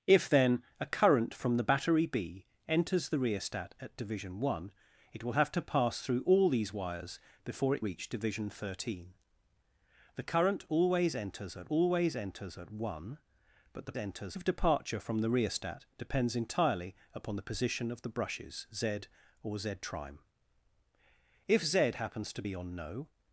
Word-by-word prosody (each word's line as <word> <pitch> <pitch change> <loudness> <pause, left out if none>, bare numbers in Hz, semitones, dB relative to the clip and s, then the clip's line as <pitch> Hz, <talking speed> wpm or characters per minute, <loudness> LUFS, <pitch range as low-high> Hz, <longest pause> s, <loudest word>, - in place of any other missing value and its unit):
If 195 -1 +8
then 130 -5 +6 0.2
a - - -2
current 115 - +5
from 120 -2 +1
the 120 - +2
battery 155 +6 +4
B 95 - -5 0.2
enters 170 +2 +2
the 155 - +1
rheostat 110 -7 -2
at - - -13
division 100 -3 -6
one 100 -9 -2 0.4
it - - -10
will 120 0 -3
have 150 0 +4
to 175 - 0
pass 120 -6 +1
through 125 -1 0
all 190 0 +7
these 110 -6 0
wires 90 -3 -6 0.2
before 135 +1 0
it - - -7
reach 95 -6 -5
division 110 -2 -3
thirteen. 95 -3 -7 1.0
The - - -6
current 180 +4 +2
always 175 +1 +3
enters 100 -2 -7
at 90 - -13
always 175 +1 +3
enters 95 -3 -7
at 90 +5 -13
one, 105 - -7 0.5
but - - -12
the - - -9
enters 105 - -6
of 185 - -8
departure 165 - +2
from 110 +3 -3
the 110 +1 +1
rheostat 120 -4 0
depends 125 -3 -1
entirely 115 - +1 0.2
upon 105 - -7
the - - -6
position 120 +2 -2
of 120 0 -10
the 120 - -6
brushes - - -5
Z 105 -1 -1 0.4
or 105 -1 -5
Z'. 100 -2 -4 1.7
If - - +5
Z - - +5
happens 105 -1 -5
to - - -8
be 100 -1 -5
on 90 0 -8
No. 95 - -8
115 Hz, 160 wpm, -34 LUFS, 100-145 Hz, 1.7 s, If